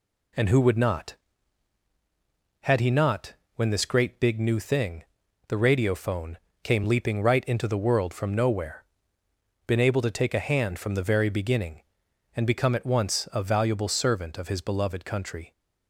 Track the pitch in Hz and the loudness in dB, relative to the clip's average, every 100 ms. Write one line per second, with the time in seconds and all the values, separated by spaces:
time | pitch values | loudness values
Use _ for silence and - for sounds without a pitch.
0 | _ _ _ - 107 127 123 113 120 82 | _ _ _ -2 4 6 4 4 2 0
1 | - - _ _ _ _ _ _ _ _ | -8 -20 _ _ _ _ _ _ _ _
2 | _ _ _ _ _ _ - 135 123 131 | _ _ _ _ _ _ 2 2 4 4
3 | 151 101 - - _ - 113 104 - 127 | 2 0 -8 -20 _ -2 0 0 0 2
4 | 123 _ 120 110 113 113 - 143 101 82 | 0 _ 0 2 0 -2 -2 -2 -2 -8
5 | - _ _ _ - 107 120 135 104 90 | -18 _ _ _ -8 2 4 4 2 -2
6 | - 90 80 85 _ _ - 113 104 120 | -4 -6 -8 -14 _ _ -2 0 2 0
7 | - 104 107 131 127 117 110 104 107 117 | 0 0 2 2 0 -2 -2 -2 2 0
8 | 90 - 104 104 127 101 78 - _ _ | 0 -4 -2 0 0 0 -6 -12 _ _
9 | _ _ _ _ _ _ - 117 123 131 | _ _ _ _ _ _ -2 2 4 2
10 | 117 - 127 107 - 143 107 87 104 95 | -2 -2 -2 -2 -2 -2 -2 -4 -4 -2
11 | 92 107 107 101 101 123 85 78 _ _ | 0 2 2 -2 -2 -2 -2 -12 _ _
12 | _ _ _ - 117 117 131 120 - 123 | _ _ _ -4 -2 0 0 0 0 0
13 | 98 - - 113 98 107 110 104 104 - | 0 -4 -4 -6 0 0 2 -2 -2 -2
14 | 127 107 82 - 87 95 - 98 98 92 | 0 -2 -4 -10 -6 -6 -4 -2 -2 -4
15 | - 104 92 82 80 _ _ _ | -6 -6 -6 -12 -14 _ _ _